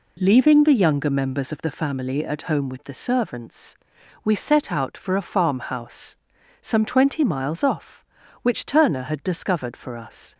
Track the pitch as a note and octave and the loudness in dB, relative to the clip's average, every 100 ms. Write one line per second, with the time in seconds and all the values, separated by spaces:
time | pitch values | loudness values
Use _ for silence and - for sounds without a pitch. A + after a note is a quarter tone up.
0 | _ - F#3 A#3 D4+ D4+ D4 B3 E3+ C#3+ | _ -2 4 6 8 6 6 4 4 2
1 | C#3+ C#3 C3+ C3+ C3 D3 D#3 - D3 C3+ | 0 0 0 -2 -4 -4 -6 -4 -4 -4
2 | B2+ C#3 - D3 - D3 C3+ B2+ - C#3 | -4 -4 -4 -6 -2 -2 -2 -8 -12 -10
3 | - B3+ G#3 A#2+ A#2 - - - _ _ | -2 -2 -2 -8 -12 -12 -12 -14 _ _
4 | - _ G#3+ G#3+ - D4 - E3 C3+ - | -20 _ -2 -2 2 0 2 -4 -4 -6
5 | - F#3+ - G3 E3 C3 - B2+ A#2 - | -4 -4 0 0 0 0 -6 -8 -8 -14
6 | - - _ _ _ _ - A3 G#3+ B3+ | -14 -16 _ _ _ _ -2 0 2 2
7 | C#4 - C4 C3+ C3+ E3 C#4 E3 - - | 2 2 0 0 -4 0 -2 -2 -10 -20
8 | _ _ _ _ A#3+ - - D4 C#4 C3+ | _ _ _ _ -2 -2 0 4 4 2
9 | B2+ D3+ - E3+ - F3 B2 - - A#2+ | -4 -4 -4 -4 -2 -2 -4 -8 -10 -10
10 | A2 - - | -12 -14 -16